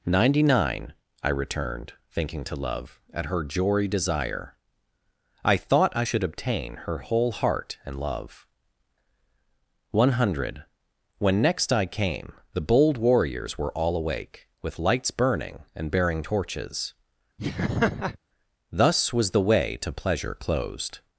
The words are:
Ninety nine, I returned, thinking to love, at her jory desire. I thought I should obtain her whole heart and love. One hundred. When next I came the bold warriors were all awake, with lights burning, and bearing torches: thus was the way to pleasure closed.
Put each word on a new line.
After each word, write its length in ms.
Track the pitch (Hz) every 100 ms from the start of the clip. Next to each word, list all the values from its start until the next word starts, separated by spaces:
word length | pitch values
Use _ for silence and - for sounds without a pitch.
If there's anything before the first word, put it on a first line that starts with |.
Ninety 480 | - 92 120 143 151
nine, 400 | 123 71 52 55 - _ _
I 80 | 69
returned, 640 | 69 69 76 67 58 - - _
thinking 320 | - 78 78
to 100 | 65
love, 440 | 71 65 58 60 _ _
at 140 | - 73
her 160 | 90
jory 440 | 73 90 95 101 101
desire. 680 | 98 82 76 60 50 50 _ _ _ _ _ _ _ _ _
I 120 | - 101
thought 380 | - 143 185
I 100 | 120
should 200 | 117 110
obtain 540 | 90 - 127 101 58 58
her 140 | - 78
whole 340 | - 113 120
heart 460 | - 123 76 - -
and 140 | - 67
love. 480 | 71 57 53 - _ _ _ _ _ _ _ _ _ _ _ _ _ _ _
One 220 | 104 131
hundred. 500 | 120 113 73 58 - - _ _ _ _ _
When 220 | 101 98
next 320 | 143 180 -
I 120 | 117
came 460 | 95 - 95 64 - - _
the 80 | 87
bold 360 | 80 120 156 131
warriors 640 | 117 123 78 62 55 -
were 140 | 73
all 240 | - 82 87
awake, 500 | 80 62 50 - _ _
with 160 | 82 -
lights 320 | 87 123 -
burning, 520 | - 131 95 53 - -
and 160 | 80 80
bearing 320 | 92 90 80
torches: 720 | 78 104 87 76 55 - - _ _ _ _ _ - - - - 233 - 196 - _ _ _ _ _
thus 400 | 82 131 170 -
was 200 | 120 98
the 100 | 104
way 340 | 95 107 58 57
to 100 | -
pleasure 440 | - 95 82 52
closed. 640 | - - 76 50 50 - - _